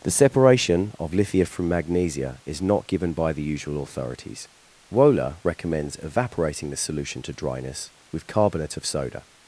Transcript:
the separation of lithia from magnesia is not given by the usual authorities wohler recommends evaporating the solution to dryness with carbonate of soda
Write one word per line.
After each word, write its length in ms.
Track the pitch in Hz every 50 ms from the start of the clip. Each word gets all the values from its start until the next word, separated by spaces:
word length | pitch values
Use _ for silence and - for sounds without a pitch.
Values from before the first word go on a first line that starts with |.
| -
the 80 | -
separation 800 | - - 139 135 - 135 131 131 127 123 - - 87 87 98 107 -
of 160 | - 85 76 82
lithia 320 | 98 101 - - 92 90
from 240 | - - - 90 85
magnesia 720 | 87 85 78 80 87 90 90 85 69 71 67 65 64 - -
is 160 | 69 76 -
not 280 | 95 95 104 - -
given 260 | - 98 85 90 85 78
by 200 | 80 82 80 78
the 100 | 76 73
usual 400 | 73 76 71 - 73 73 73 69
authorities 680 | - - 69 65 62 64 - - - - - - - _ _ _ _ _ _ _ _ -
wohler 460 | 117 139 147 127 80 65 67 76 85 -
recommends 540 | 90 80 - - 85 80 78 73 73 -
evaporating 760 | - - 80 71 117 127 117 - - 82 76 73 - - 73
the 60 | 71
solution 440 | - - - 78 76 71 - - 67 64
to 100 | - 69
dryness 580 | - 78 69 64 65 64 67 - - - - _ _ - _ -
with 120 | 82 -
carbonate 520 | - - 110 107 101 87 82 78 76 -
of 80 | - -
soda 400 | - - 76 67 60 - - - _ _ _ _